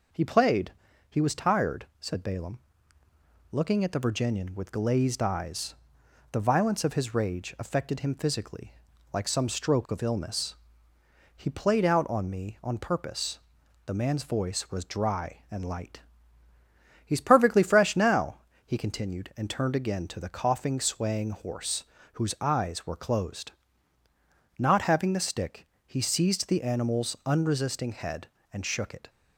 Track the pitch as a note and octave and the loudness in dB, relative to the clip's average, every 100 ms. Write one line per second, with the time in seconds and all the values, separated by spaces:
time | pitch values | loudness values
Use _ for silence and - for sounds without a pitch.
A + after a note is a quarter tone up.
0 | _ - D3 - B3 A2 F2+ - _ _ | _ -2 4 6 6 4 0 -10 _ _
1 | _ D3 D3+ - F3 G#3 F#2+ - - _ | _ 0 0 2 2 4 2 -2 -12 _
2 | - F2+ G2 F#2+ E2+ A#2+ _ _ _ _ | -8 -6 -4 -4 -6 -10 _ _ _ _
3 | _ _ _ _ _ C3 D#3+ G#3 F#3 C#3+ | _ _ _ _ _ -4 0 0 0 0
4 | B2 G#2+ A#2+ G#2+ F#2 F#2+ F#2+ G#2+ A2+ B2+ | -2 0 0 0 -4 -6 -6 -2 2 4
5 | C3 A#2 G#2+ F2+ E2 - - - _ _ | 2 2 0 0 -4 -8 -10 -12 _ _
6 | _ _ _ A#2+ G#2 C#3+ A3 G#3 D#3 D3 | _ _ _ 0 4 4 4 2 0 0
7 | B2 A#2 G#2 F2+ - - G2 C#3 - C3+ | 0 0 0 -2 -8 -10 -2 -2 0 -4
8 | C#3+ C3+ D3+ - - - - - _ _ | -4 -2 -2 -2 -6 -12 -14 -20 _ _
9 | _ G2 G2+ - B2+ - - C3+ - G2+ | _ -4 0 0 0 -2 2 2 2 -4
10 | A#2 A2+ E2 - - - - _ _ _ | -2 -2 -4 -6 -8 -12 -20 _ _ _
11 | _ _ _ - - - G3 A3 F3 E3+ | _ _ _ -8 -8 -2 0 2 4 2
12 | - A2+ F#2+ F#2+ G2 - A#2+ A#2+ - F3 | 2 -2 -2 -6 -8 -8 -6 -6 -2 -4
13 | - - - - _ _ _ _ - G2+ | -4 -6 -8 -8 _ _ _ _ -6 -2
14 | B2 D3 - A#2 F#2 F#2 - F#2 F2 G2+ | 0 -2 -2 -2 -2 -4 -6 -8 -6 -2
15 | G#2+ F#2+ F2 - _ G2+ F2+ F2 - - | 0 0 -6 -12 _ -8 -6 -6 -10 -18
16 | - _ _ _ - _ _ _ _ - | -20 _ _ _ -20 _ _ _ _ -20
17 | _ C#3+ - B3+ A#3+ G3+ F#3 G#3 G3+ D#3 | _ -6 6 8 8 4 6 6 6 4
18 | A3+ D#3+ D2+ - _ _ _ B2 G#2+ - | 4 4 0 -8 _ _ _ -4 -4 -4
19 | G2+ F2+ - - G#2 - C3 C3 B2 G2 | -6 -6 -8 -8 -8 -2 -2 0 -2 -2
20 | E2+ - - - B2 B2+ C#3+ C3 - - | -4 -8 -10 -2 0 2 0 -2 -2 -2
21 | A2 A2 G#2+ G2+ F#2+ - - - - _ | -2 0 -2 -4 -8 -8 -6 -6 -8 _
22 | - - A2+ - C3 D3 F#2 E2+ - E2 | -20 -4 -4 0 0 0 0 -6 -8 -8
23 | - A2+ F2 - - _ _ _ _ _ | -2 0 -2 -8 -16 _ _ _ _ _
24 | _ _ _ _ _ - C3 G3 - D#3+ | _ _ _ _ _ -2 2 4 4 2
25 | F#3+ F#3+ - - F2 - _ _ _ C3+ | 2 0 -2 -2 -4 -8 _ _ _ -4
26 | - - F3+ G3 - F#3 B2 A#2+ A#2 A#2 | -2 2 2 2 0 0 2 0 2 0
27 | A#2 - C#3 D3+ D#3 C#3+ C3+ - A#2+ A2 | -2 -4 0 2 2 0 -2 -4 -6 -6
28 | F2 D#2+ - _ _ G2+ G2 - G2 - | -6 -6 -12 _ _ -8 -6 -4 -6 -10
29 | - _ _ | -20 _ _